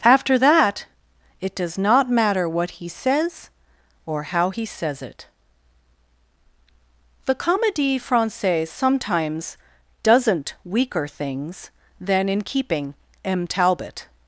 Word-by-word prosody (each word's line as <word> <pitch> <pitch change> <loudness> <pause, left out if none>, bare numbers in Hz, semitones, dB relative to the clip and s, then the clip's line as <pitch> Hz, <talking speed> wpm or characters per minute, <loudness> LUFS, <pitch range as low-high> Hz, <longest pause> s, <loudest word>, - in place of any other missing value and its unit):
After 260 +2 +6
that 275 -6 +5 0.6
it 190 0 -5
does 175 -2 -4
not 240 +7 +4
matter 210 -7 +2
what 170 +2 -2
he 170 - -11
says 285 - -2 0.6
or 155 -2 -4
how 175 +3 0
he 225 +4 -5
says 155 -9 -6
it. - - -13 2.0
The 265 - +2
Comédie 340 - +1
Française 220 -9 0
sometimes 170 - -1 0.5
doesn't 220 - +3
weaker 185 - -1
things 145 +4 -8 0.3
than 190 0 +1
in 195 +1 0
keeping 165 - -3 0.3
M. 185 -3 -2
Talbot. 180 -1 0
195 Hz, 110 wpm, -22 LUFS, 170-260 Hz, 2.0 s, After